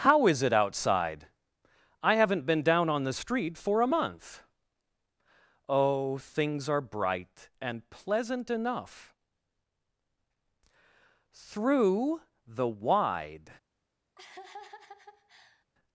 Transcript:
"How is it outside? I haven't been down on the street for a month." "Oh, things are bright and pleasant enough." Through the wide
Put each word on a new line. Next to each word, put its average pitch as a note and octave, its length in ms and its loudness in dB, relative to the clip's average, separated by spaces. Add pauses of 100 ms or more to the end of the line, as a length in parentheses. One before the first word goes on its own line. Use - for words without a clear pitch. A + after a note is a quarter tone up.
"How D4 180 6
is D3+ 160 4
it C3 100 2
outside? F#2+ 760 2 (720)
I G3 140 4
haven't F#3+ 320 2
been D#3 160 0
down E3 260 4
on D3 140 0
the C3+ 100 -2
street D#3+ 420 -6
for G#3 260 0
a B3+ 120 2
month." G#2+ 520 -4 (1200)
"Oh, C#3 500 0
things D3 520 -4
are C#3+ 260 -2
bright F#2 540 -4 (100)
and A#2 300 -8
pleasant A#3 600 -4
enough." A3+ 640 -8 (2250)
Through B3+ 920 0 (240)
the A#2+ 200 -4
wide G2+ 840 -2 (2500)